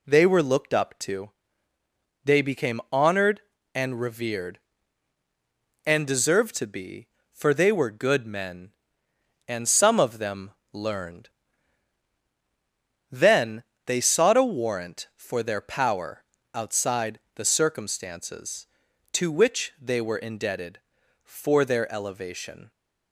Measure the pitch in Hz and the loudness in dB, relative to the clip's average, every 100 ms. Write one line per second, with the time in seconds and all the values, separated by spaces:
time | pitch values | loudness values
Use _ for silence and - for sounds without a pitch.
0 | - 147 180 185 139 135 - 113 98 _ | 6 6 6 4 4 0 2 -2 -2 _
1 | - 98 101 _ _ _ _ _ _ _ | -8 -8 -8 _ _ _ _ _ _ _
2 | _ _ 139 143 139 131 131 117 - 135 | _ _ 4 4 4 -2 -2 -4 -2 4
3 | 156 190 202 202 _ _ _ 131 131 120 | 4 4 2 0 _ _ _ -4 -4 -4
4 | 120 113 117 104 90 95 _ _ _ _ | -6 -4 -4 -4 -6 -12 _ _ _ _
5 | _ _ _ _ _ _ _ _ - 156 | _ _ _ _ _ _ _ _ 0 0
6 | 143 131 147 185 226 - 107 98 92 98 | 0 0 2 2 0 -6 -8 -10 -12 -16
7 | - _ _ - 151 143 190 208 120 107 | -20 _ _ -4 -2 2 2 2 -2 -2
8 | 127 139 113 101 95 90 92 _ _ _ | -2 -2 -2 -10 -10 -12 -20 _ _ _
9 | _ _ _ _ - 117 117 - 208 226 | _ _ _ _ -10 -6 0 4 4 4
10 | 131 110 104 98 95 _ _ 104 107 101 | 2 0 -8 -8 -14 _ _ -8 -6 -6
11 | 87 87 - _ _ _ _ _ _ _ | -8 -14 -20 _ _ _ _ _ _ _
12 | _ _ _ _ _ _ _ _ _ _ | _ _ _ _ _ _ _ _ _ _
13 | _ 127 180 208 113 110 _ _ - 123 | _ 4 6 6 2 -8 _ _ -4 0
14 | - - 170 247 262 156 113 95 87 - | 0 4 4 4 2 -2 -4 -4 -8 -14
15 | - _ - 123 113 104 - - 127 98 | -18 _ -6 -4 -2 -6 -6 -2 0 0
16 | 80 - _ _ _ 120 110 - 139 120 | -6 -12 _ _ _ -10 -4 -2 -2 -2
17 | 113 110 _ - 107 - 156 143 104 - | -4 -8 _ -6 -2 2 0 0 -8 -8
18 | 92 87 - 80 - - - _ _ _ | -10 -12 -12 -12 -12 -14 -16 _ _ _
19 | _ - 175 151 247 - - _ 123 123 | _ -4 -2 2 2 2 -8 _ -4 -2
20 | 110 107 113 107 107 95 87 98 _ _ | -2 -4 -6 -4 -4 -4 -10 -14 _ _
21 | _ _ _ - 147 147 131 120 113 107 | _ _ _ -8 2 2 4 0 -2 -6
22 | 101 95 92 90 - 82 107 _ _ _ | -8 -10 -12 -10 -14 -16 -20 _ _ _
23 | _ | _